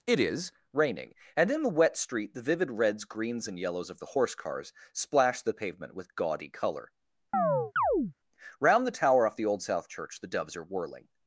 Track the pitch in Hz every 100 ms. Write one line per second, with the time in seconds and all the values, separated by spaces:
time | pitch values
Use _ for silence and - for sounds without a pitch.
0 | - 214 90 117 180 _ _ 135 151 -
1 | 62 _ - - 180 311 277 156 160 -
2 | - 117 107 127 120 170 175 110 110 107
3 | - 110 113 120 110 90 90 87 87 87
4 | - 139 120 - 80 67 73 - - -
5 | - 143 127 123 113 107 101 85 69 90
6 | 87 - 85 76 73 - 104 71 - _
7 | _ _ _ 762 659 539 440 679 831 427
8 | 214 - _ _ - - 147 220 254 -
9 | 147 131 110 - 107 101 - 90 - -
10 | 78 - 95 92 78 85 82 95 78 64
11 | _ _